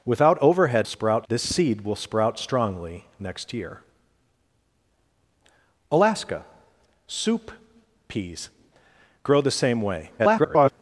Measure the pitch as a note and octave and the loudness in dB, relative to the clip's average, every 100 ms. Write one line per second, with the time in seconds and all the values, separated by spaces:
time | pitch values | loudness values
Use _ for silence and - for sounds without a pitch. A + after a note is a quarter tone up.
0 | - A#2+ D3+ F3 C#3+ F3 D#3+ A#2 G#2 - | -2 4 4 6 4 4 2 0 -2 -4
1 | A2 A2+ - A2+ - - D#3+ G#2 G2+ G#2 | 0 0 -2 -4 -2 0 0 0 -4 -8
2 | - A2 A2 - - B2+ A2 F2+ E2+ F2 | -4 0 0 -2 -4 -2 -2 -4 -12 -14
3 | - _ F#2+ F2+ - A#2+ E2 D#2 _ _ | -18 _ -12 -12 -12 -10 -10 -14 _ _
4 | _ _ _ _ _ _ _ _ _ _ | _ _ _ _ _ _ _ _ _ _
5 | _ _ _ _ _ _ _ _ _ D3+ | _ _ _ _ _ _ _ _ _ 2
6 | G#3+ G#3+ - E2 - _ _ _ _ _ | 4 0 -8 -10 -12 _ _ _ _ _
7 | _ - - A3+ - - _ _ _ _ | _ -6 -2 -2 -6 -20 _ _ _ _
8 | _ A2 F2+ E2 - _ _ _ _ _ | _ -10 -8 -12 -16 _ _ _ _ _
9 | _ _ - C#3+ C#3 - C3+ A#2 G2+ E2+ | _ _ 2 2 2 0 -2 0 -2 -6
10 | D2+ - D#3 A3 A#3 D#3+ C#3 _ | -10 0 2 2 2 4 4 _